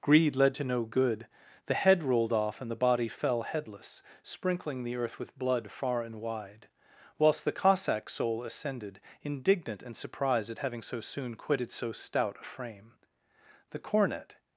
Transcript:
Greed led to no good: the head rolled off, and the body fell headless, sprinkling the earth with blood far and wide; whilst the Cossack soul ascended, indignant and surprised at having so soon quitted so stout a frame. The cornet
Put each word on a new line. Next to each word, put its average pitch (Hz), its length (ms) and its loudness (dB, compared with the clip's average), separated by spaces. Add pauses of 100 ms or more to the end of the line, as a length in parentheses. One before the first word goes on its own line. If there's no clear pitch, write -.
Greed 151 340 6
led 135 200 4
to 143 100 -4
no 123 200 0
good: 113 440 2 (380)
the 135 80 0
head 190 300 4
rolled 117 280 2
off, 107 300 0
and 117 80 -6
the 113 120 -2
body 120 280 2
fell 123 320 -2
headless, 110 600 -8 (200)
sprinkling 160 640 -4
the 120 120 -4
earth 120 240 -4
with 120 180 -8
blood 127 320 0
far 123 320 -2
and 113 200 -10
wide; 110 460 -8 (500)
whilst 151 260 4
the 139 80 2
Cossack 185 560 2
soul 117 340 -2
ascended, 113 600 -6 (180)
indignant 147 600 0
and 117 120 -10
surprised 123 560 -2
at 113 100 -8
having 120 220 -4
so 117 200 -6
soon 123 320 -6
quitted 127 360 -2
so 117 220 -4
stout 110 460 -2
a - 60 -16
frame. 113 480 -12 (800)
The - 80 -8
cornet 180 560 0 (200)